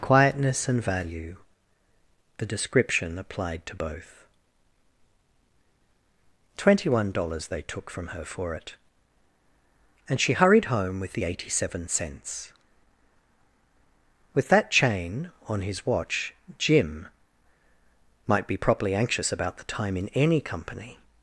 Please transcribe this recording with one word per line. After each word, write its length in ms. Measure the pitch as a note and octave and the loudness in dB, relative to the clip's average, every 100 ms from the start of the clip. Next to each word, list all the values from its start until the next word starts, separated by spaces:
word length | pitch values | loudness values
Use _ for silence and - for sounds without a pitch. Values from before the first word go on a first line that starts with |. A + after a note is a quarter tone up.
Quietness 640 | - C3 C#3 C#3 C#3 C3 - | 6 8 8 4 0 0 0
and 140 | B2 | 0
value, 540 | G#2+ F#2 E2+ E2+ D#2+ F#2 _ _ _ _ _ _ _ _ _ - | 0 -2 -4 -8 -12 -14 _ _ _ _ _ _ _ _ _ -10
the 60 | |
description 720 | G#2+ G#2 - B2+ A#2 - F2 F2 | -6 -4 4 4 4 -2 -2 -8
applied 480 | F#2+ - F2 E2 - | -8 -6 -4 -6 -10
to 80 | |
both. 540 | - D#2+ D2+ - - _ _ _ _ _ _ _ _ _ _ _ _ _ _ _ _ _ _ _ _ _ _ _ | -8 -8 -8 -14 -20 _ _ _ _ _ _ _ _ _ _ _ _ _ _ _ _ _ _ _ _ _ _ _
Twenty 340 | - G3 G3+ E3 | 2 4 4 4
one 220 | A#2 G2+ | 2 2
dollars 380 | G2 E2+ D#2+ - | -2 -2 -4 -6
they 120 | D#2 | -8
took 300 | - - - | -8 -12 -10
from 160 | - E2+ | -10 -8
her 160 | E2+ | -10
for 320 | D2+ - F2 | -10 -6 -6
it, 240 | D#2+ - - _ _ _ _ _ _ _ _ _ _ _ _ - | -6 -10 -18 _ _ _ _ _ _ _ _ _ _ _ _ -4
and 140 | C3+ | 0
she 140 | - | 0
hurried 320 | A#2+ F#3 G#3+ F#3+ | 4 6 6 4
home 340 | A#2+ F#2 F#2+ | 0 0 -4
with 140 | F#2+ | -6
the 100 | - | -4
eighty 360 | F2 F#2+ - - | -4 -4 -4 -4
seven 280 | F#2+ F2+ E2 | -2 -4 -4
cents. 680 | - D#2+ C2+ - - - _ _ _ _ _ _ _ _ _ _ _ _ _ _ _ _ _ _ | -4 -4 -10 -12 -14 -14 _ _ _ _ _ _ _ _ _ _ _ _ _ _ _ _ _ _
With 140 | C#3+ - | -2 4
that 240 | G3+ G#3 | 4 4
chain 580 | - C3+ G2 E2+ A2+ F3 _ - | 2 2 0 -4 -8 -10 _ -6
on 140 | G#2+ | -4
his 240 | F#2+ F#2+ - | -4 -4 -2
watch 480 | G#2 E2+ - - _ - - | -2 -2 -6 -6 _ -20 -4
Jim 480 | - D#3 D#2+ D2+ - _ _ _ _ _ _ _ _ _ _ _ - | 4 4 4 -6 -14 _ _ _ _ _ _ _ _ _ _ _ 0
might 220 | G2+ - | 0 2
be 80 | G2 | 0
properly 400 | - A2+ G#2 G2 | 2 2 0 0
anxious 340 | A#2+ - - | 0 -2 -2
about 280 | E2+ F2+ - | -2 -4 -4
the 60 | |
time 320 | - - G2+ F#2 | -10 -4 -2 -2
in 140 | G2 | -2
any 300 | C3 D3+ D#3+ | 2 2 2
company. 580 | - F2 - F#2+ A2+ - _ _ | 0 -8 -8 -12 -14 -18 _ _